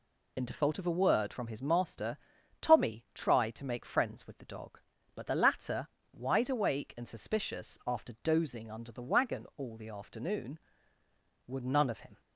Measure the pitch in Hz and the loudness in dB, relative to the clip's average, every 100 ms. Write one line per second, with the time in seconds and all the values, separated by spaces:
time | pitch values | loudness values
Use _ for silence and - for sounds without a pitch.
0 | _ _ _ - 123 - 151 156 175 170 | _ _ _ -6 -6 0 0 0 -2 2
1 | 185 117 104 - 113 113 139 170 180 - | 4 4 2 -4 -6 -4 2 2 2 -2
2 | 107 143 _ _ _ _ - 320 127 110 | -4 -6 _ _ _ _ 8 8 8 -2
3 | _ - - 135 113 - 139 120 - - | _ -4 4 6 4 -2 -4 -4 0 0
4 | 113 113 - - - 104 107 - _ _ | 0 -4 -14 -14 -10 -10 -10 -14 _ _
5 | _ - 107 143 233 - - 113 147 _ | _ -12 -2 2 2 2 -2 -2 -6 _
6 | _ 113 127 180 247 247 190 139 - - | _ -8 0 2 2 0 0 0 -4 -6
7 | 117 110 - 214 - 92 - - - 123 | -4 -2 0 0 -2 -2 -2 -2 -2 -4
8 | - 113 - 160 156 113 110 113 117 117 | -6 -4 2 2 2 -4 -6 -8 -8 -10
9 | 123 208 262 120 - - 127 110 110 104 | 0 0 0 -4 -8 -8 -8 -8 -8 -10
10 | - 110 143 202 104 160 _ _ _ _ | -10 -6 -4 -4 -4 -10 _ _ _ _
11 | _ _ _ _ - 131 123 143 139 113 | _ _ _ _ -8 -4 0 2 2 -2
12 | - - _ | -10 -20 _